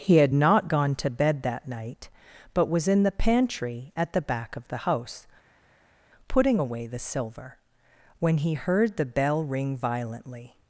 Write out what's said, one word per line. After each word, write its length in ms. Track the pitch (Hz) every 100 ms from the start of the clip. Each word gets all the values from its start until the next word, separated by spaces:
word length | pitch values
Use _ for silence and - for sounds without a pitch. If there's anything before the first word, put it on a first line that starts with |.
He 160 | - 165
had 160 | 139
not 380 | 143 151 208 160
gone 260 | 151 143
to 140 | 139 139
bed 340 | 120 151 147
that 240 | 131 117 135
night; 420 | 117 113 - - - - - -
but 160 | - -
was 180 | 170 160
in 160 | 202
the 80 | 196
pantry 800 | - - 240 254 - 123 120 135 -
at 160 | 165
the 80 | 180
back 340 | 147 120 117
of 100 | - -
the 80 |
house, 500 | 127 - 135 123 - - - _ _ _ _ _ _ _ _ _
putting 320 | 262 262 220
away 300 | 131 117 117
the 100 | 120
silver, 600 | - 143 113 - 135 - _ _ _ _ _ _
when 200 | 165 160
he 160 | 160
heard 420 | 151 - 190 226 190
the 100 | 135
bell 380 | 135 139 151
ring 320 | 151 135 139 131
violently. 800 | 120 120 117 117 127 120 120 _